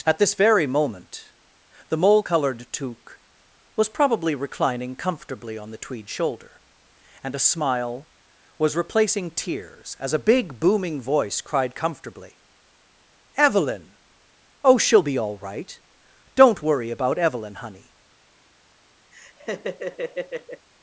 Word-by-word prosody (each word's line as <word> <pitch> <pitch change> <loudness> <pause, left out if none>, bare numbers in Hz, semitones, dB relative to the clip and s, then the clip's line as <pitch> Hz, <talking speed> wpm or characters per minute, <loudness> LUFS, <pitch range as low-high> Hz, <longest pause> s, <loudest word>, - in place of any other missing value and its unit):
At 160 0 +2
this 205 +1 +4
very 205 -4 +5
moment 135 -8 -4 0.6
the 160 - -1
mole 205 +5 +5
coloured 140 - -2
toque 130 -5 -8 0.6
was 215 0 +2
probably 225 - +1
reclining 130 -2 -3
comfortably 135 -10 -7
on 105 0 -12
the 110 - -12
tweed 110 -5 -11
shoulder, - - -5 0.6
and 135 0 -7
a 140 - +1
smile 130 -3 +1 0.5
was 155 +1 0
replacing 200 0 +1
tears 165 - -7
as 135 +2 -4
a 155 - -1
big 215 - +2
booming 180 -5 +1
voice 135 -4 -1
cried 130 -4 -2
comfortably: 165 +1 -7 1.0
"Evelyn! 290 -1 +2 0.7
Oh, 260 -2 +8
she'll 220 -4 +6
be 145 -5 -3
all 105 -3 -4
right! 100 - -11 0.6
Don't 260 -9 +8
worry 140 -7 0
about 125 +2 -1
Evelyn, 120 - -1
honey. 100 -2 -15
150 Hz, 115 wpm, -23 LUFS, 125-185 Hz, 1.0 s, Oh